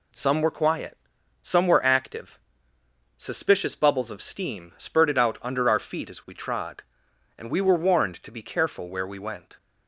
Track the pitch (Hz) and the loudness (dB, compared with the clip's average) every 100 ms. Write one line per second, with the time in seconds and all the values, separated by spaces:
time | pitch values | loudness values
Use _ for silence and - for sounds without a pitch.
0 | _ - 139 156 156 - 156 160 87 - | _ -2 0 2 0 2 0 0 -6 -12
1 | _ _ _ _ - 175 185 165 131 131 | _ _ _ _ 0 2 6 4 6 2
2 | - 87 92 - _ _ _ _ _ _ | 0 -12 -12 -20 _ _ _ _ _ _
3 | _ _ - 123 - 196 139 - 151 135 | _ _ -8 -4 2 2 2 2 2 2
4 | 113 104 - - 175 101 85 - - 160 | -6 -8 -10 -8 -8 -8 -14 -16 -2 2
5 | 156 131 120 107 123 127 123 107 - 175 | 2 4 2 0 -6 0 2 2 -2 -10
6 | 117 - - 110 - 117 85 78 _ _ | -8 -12 -14 -12 -6 -4 -6 -10 _ _
7 | _ _ _ - 117 165 190 170 175 175 | _ _ _ -14 -4 0 2 4 4 2
8 | 101 87 - 113 - - 160 - 90 92 | 2 -4 -12 -12 -6 -2 -2 -2 -6 -4
9 | 95 98 104 95 87 - _ _ | -4 -6 -8 -8 _ -20 _ _